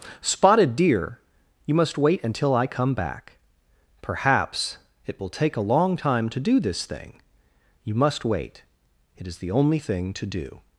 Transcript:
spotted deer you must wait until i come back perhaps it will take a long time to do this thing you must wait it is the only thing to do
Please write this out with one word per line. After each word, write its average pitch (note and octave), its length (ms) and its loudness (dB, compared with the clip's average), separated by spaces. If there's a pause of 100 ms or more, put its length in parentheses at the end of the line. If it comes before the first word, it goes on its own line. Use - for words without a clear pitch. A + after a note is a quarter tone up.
(200)
spotted F#3+ 540 4
deer B2 440 0 (460)
you D3 80 0
must D#3+ 240 2
wait D3+ 260 2
until C3 300 0
i B2 140 2
come C3 260 -2
back - 440 -6 (640)
perhaps - 760 0 (280)
it - 140 -8
will F#2+ 100 -6
take - 260 -2
a G#2 120 -2
long E3+ 300 2
time A#2+ 320 0
to B2+ 100 -6
do A3+ 200 2
this G#2 260 -2
thing - 380 -14 (640)
you G#2+ 100 -4
must C#3 300 2
wait F2+ 400 -4 (520)
it F2+ 120 -12
is E2+ 100 -12
the F2 120 -8
only D3 280 2
thing F#2+ 360 -4
to - 120 -8
do F2+ 360 -10 (160)